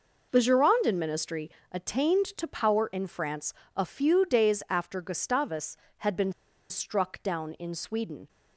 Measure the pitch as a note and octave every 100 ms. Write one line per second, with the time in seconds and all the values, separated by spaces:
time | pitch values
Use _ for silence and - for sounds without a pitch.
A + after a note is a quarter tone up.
0 | _ _ _ B3+ A3+ B3+ D4+ A#4+ E4+ F#3
1 | D#3+ D#3+ - D#3+ D#3 - _ F3+ - A#3+
2 | D4+ F#4+ G4 - D#4 - A3 G#3 A3 F#3+
3 | F#3+ - D3+ D3+ - - - - F3+ -
4 | C#4+ F4+ F#4 A#3+ G#3+ G#3 - F3+ - F#3+
5 | E3+ E3+ - B3+ C4 D#3+ - - _ _
6 | G#3 F3+ G3 F3+ _ _ _ - - G#3
7 | F3+ - G3 E3 D#3 - E3+ E3+ - A3
8 | G3+ B2+ - _ _